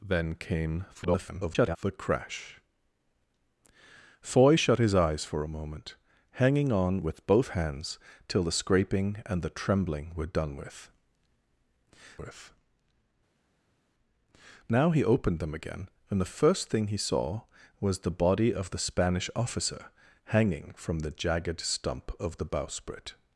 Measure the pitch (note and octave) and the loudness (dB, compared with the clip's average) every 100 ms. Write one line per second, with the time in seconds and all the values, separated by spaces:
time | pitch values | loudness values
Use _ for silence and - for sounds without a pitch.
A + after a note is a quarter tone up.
0 | G2 F2 E2 D#2+ - E2 D#2+ D#2+ F#2+ - | 0 0 0 -6 -4 -2 -2 -4 -8 -8
1 | E2+ F2 - E2+ F2 - A#2+ E2 G2 - | -2 -2 -2 -8 -4 0 0 0 -6 -6
2 | - C2+ - - - - _ _ _ _ | -4 -4 -4 -14 -14 -20 _ _ _ _
3 | _ _ _ _ _ _ _ _ - - | _ _ _ _ _ _ _ _ -20 -20
4 | - _ - B2+ C3+ D#3+ - A#2 A2+ G2 | -20 _ 0 6 8 8 4 4 4 4
5 | E2 D#2 - D#2 D2+ D#2 D#2 D#2 - - | 4 0 -4 -4 -4 -6 -8 -10 -14 -20
6 | _ _ _ - B2+ C#3+ C#3+ G#2 F2+ F#2+ | _ _ _ 2 4 4 2 2 2 2
7 | D#2+ - - A2 - F2+ D#2 C#2 E2 - | -2 -6 4 4 4 -2 -4 -6 -10 -14
8 | - - - G#2 E2 - - G2 G2 G2 | -18 -20 -4 -2 0 -2 2 2 4 0
9 | G2 G#2 - F2+ D#2 - - G2 F2 D2 | 0 -4 -4 -4 -4 -4 0 2 2 -4
10 | D#2+ E2 D#2+ E2 D#2 C#2 - - - _ | -6 -8 -4 -2 -4 -8 -14 -16 -20 _
11 | _ _ _ _ _ _ _ _ _ _ | _ _ _ _ _ _ _ _ _ _
12 | - - - - - _ _ _ _ _ | -20 -16 -16 -16 -20 _ _ _ _ _
13 | _ _ _ _ _ _ _ _ _ _ | _ _ _ _ _ _ _ _ _ _
14 | _ _ _ _ - - - A#2 E3 D#3 | _ _ _ _ -20 -20 0 2 4 4
15 | G#2+ B2 - E2 E2 D#2 - D#2+ F#2 _ | 4 4 2 -2 -4 -6 -10 -12 -12 _
16 | _ G2 F2+ - D3+ F#3+ - A2+ G#2 G#2 | _ -2 -2 4 4 4 0 -2 0 -2
17 | - B1+ B1+ A2 - - - _ G2+ F#2 | 0 -2 -2 -6 -12 -20 -20 _ -2 0
18 | F#2+ F2 F2 F#2+ A#2 - F#2+ F2+ - - | -4 2 2 4 2 0 -6 -6 -4 0
19 | F2+ F2+ - - A#2+ - - - - _ | 2 0 -2 -4 -4 -2 -6 -8 -16 _
20 | - _ - A2 A2 D2 - - - E2 | -20 _ 0 2 2 0 -8 -10 -4 -4
21 | D#2 D2+ F2 E2 F2 D#2+ - - - B1+ | -4 -4 -2 -2 -2 -6 -6 -4 -6 -6
22 | - - F2+ - D#2 D#2 - - - - | -10 -6 -8 -6 -4 -4 -4 -10 -12 -14
23 | - - _ | -16 -18 _